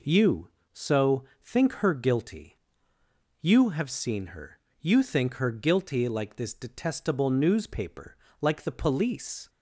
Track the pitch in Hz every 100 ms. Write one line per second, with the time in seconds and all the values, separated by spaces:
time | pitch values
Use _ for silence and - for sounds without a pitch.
0 | 143 180 214 87 - _ _ - - 143
1 | 135 135 - _ - 247 262 - 202 139
2 | 127 120 - 78 76 _ _ _ _ _
3 | _ _ _ _ 160 233 247 156 143 -
4 | - 104 92 85 73 - _ _ 156 240
5 | 254 139 127 - 127 113 147 185 180 131
6 | 120 110 107 - 113 - 120 - 165 -
7 | - 139 139 131 156 214 202 - 95 -
8 | - - _ _ 147 151 - 123 160 135
9 | 233 220 - - - _